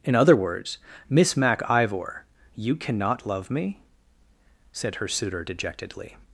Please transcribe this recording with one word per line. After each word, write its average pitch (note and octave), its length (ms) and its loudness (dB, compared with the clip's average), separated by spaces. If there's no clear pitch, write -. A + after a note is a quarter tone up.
'In B2+ 120 0
other C#3 200 8
words, F#2 420 -4
Miss E3 280 4
Mac B2+ 320 2
Ivor, G2+ 560 0
you A#2 200 -2
cannot A2+ 520 -2
love G2 240 -4
me?' F3 280 -4
said - 240 -6
her G#2 120 -6
suitor F2+ 360 -4
dejectedly. F2+ 800 -10